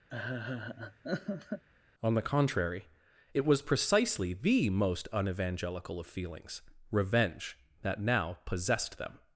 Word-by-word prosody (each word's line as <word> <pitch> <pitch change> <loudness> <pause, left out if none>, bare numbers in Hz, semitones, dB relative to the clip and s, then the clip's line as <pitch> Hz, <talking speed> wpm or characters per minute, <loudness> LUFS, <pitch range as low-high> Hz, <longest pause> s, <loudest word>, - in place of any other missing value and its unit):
On 115 0 +3
the 110 - +4
contrary, 95 -11 +1 0.5
it 140 - +2
was 145 -2 +6
precisely 145 - +3
the 205 - +4
most 95 -2 +1
unevangelical 90 -3 -3
of 85 - -9
feelings, 85 -4 -9 0.3
revenge, 105 -2 +1 0.2
that 105 - -3
now 100 -6 +1
possessed 90 -1 0
them. - - -9
100 Hz, 105 wpm, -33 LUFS, 90-125 Hz, 0.5 s, was